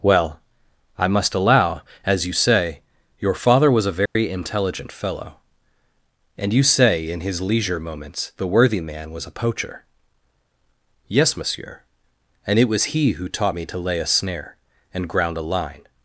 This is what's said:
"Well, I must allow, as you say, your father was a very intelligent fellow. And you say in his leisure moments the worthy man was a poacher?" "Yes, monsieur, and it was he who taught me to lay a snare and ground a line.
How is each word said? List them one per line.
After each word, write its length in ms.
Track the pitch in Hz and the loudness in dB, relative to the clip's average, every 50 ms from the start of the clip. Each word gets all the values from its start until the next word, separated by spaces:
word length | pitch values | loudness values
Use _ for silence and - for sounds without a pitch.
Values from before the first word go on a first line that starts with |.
"Well, 400 | - 98 98 90 82 78 76 - _ _ _ _ _ _ _ _ _ _ _ | 6 6 4 4 4 0 -6 -14 _ _ _ _ _ _ _ _ _ _ _
I 100 | - 92 | -2 0
must 280 | 92 98 101 101 - - | 2 2 0 0 0 -2
allow, 480 | 95 95 110 131 131 92 85 82 - - _ - - - | 0 4 4 6 6 4 2 -2 -6 -12 _ -20 -6 0
as 200 | 95 98 92 85 | 0 0 0 0
you 80 | 90 85 | -4 -2
say, 480 | - - 123 117 101 87 85 76 - _ _ _ _ _ _ _ _ | 0 2 2 2 2 2 -2 -6 -12 _ _ _ _ _ _ _ _
your 160 | - 98 92 | -2 -2 -2
father 340 | - - 123 123 135 151 147 | 2 4 4 4 6 6 4
was 160 | 127 113 98 | 4 4 2
a 160 | 101 82 85 | 0 0 0
very 280 | 101 - _ 110 113 82 | -2 0 _ -2 -2 -2
intelligent 640 | 92 92 85 - - 104 98 92 87 - - - - | -4 -6 -8 -4 -4 -2 -2 -2 -4 -6 -10 -12 -10
fellow. 460 | - - 95 85 - - 82 - _ _ _ _ _ _ _ _ _ _ _ _ _ _ _ _ _ _ _ _ | -8 -6 -6 -6 -6 -10 -14 -16 _ _ _ _ _ _ _ _ _ _ _ _ _ _ _ _ _ _ _ _
And 160 | - 101 104 110 | -6 -4 0 2
you 100 | 127 139 | 2 2
say 480 | - - - 127 113 90 82 80 80 | 2 4 4 4 4 4 2 -2 -4
in 100 | 87 85 | -6 -4
his 200 | 85 98 92 87 | -4 -4 -4 -4
leisure 400 | 92 95 113 117 104 98 90 82 | -2 0 0 0 0 -2 -4 -4
moments 500 | 80 82 78 76 71 73 - - - - _ | -4 -8 -8 -10 -12 -12 -10 -10 -10 -10 _
the 100 | - 95 | -6 -4
worthy 340 | 90 92 113 127 120 107 92 | 2 4 4 4 4 2 -2
man 300 | 82 80 76 76 80 80 | -4 -6 -8 -10 -10 -10
was 160 | 80 82 - | -10 -10 -12
a 40 | - | -12
poacher?" 560 | _ - - 117 113 - - - - - _ _ _ _ _ _ _ _ _ _ _ _ _ _ _ _ _ _ _ _ _ _ _ _ _ | _ -4 -4 -4 -4 -4 -8 -10 -12 -18 _ _ _ _ _ _ _ _ _ _ _ _ _ _ _ _ _ _ _ _ _ _ _ _ _
"Yes, 280 | _ 98 127 156 151 - | _ 2 2 2 2 0
monsieur, 460 | 85 - - - - - - - - _ _ _ _ _ _ _ _ _ _ _ _ _ | -4 -8 -8 -8 -8 -12 -14 -16 -20 _ _ _ _ _ _ _ _ _ _ _ _ _
and 140 | - 104 110 | 2 4 4
it 80 | 127 | 4
was 260 | 113 110 104 - - - | 4 2 -2 -2 -2 0
he 200 | 156 151 123 85 | 0 2 2 0
who 140 | 73 90 | 0 -6
taught 280 | 87 - - 104 98 85 | -8 -4 -2 -2 -2 -2
me 120 | 85 82 | -4 -8
to 100 | - - | -6 -8
lay 220 | 92 87 90 87 85 | -6 -4 -2 -2 -2
a 60 | 80 | -2
snare 520 | - - - - 92 90 78 73 - - _ _ _ _ _ _ _ - | 0 0 0 0 -2 -6 -8 -10 -14 -20 _ _ _ _ _ _ _ -6
and 140 | 92 92 | -6 -6
ground 300 | 85 - 92 87 85 82 | -2 0 0 0 0 -2
a 40 | 82 | -4
line. 460 | 78 80 92 92 82 73 71 73 - _ _ _ | -4 -2 -2 -2 -2 -4 -10 -16 -20 _ _ _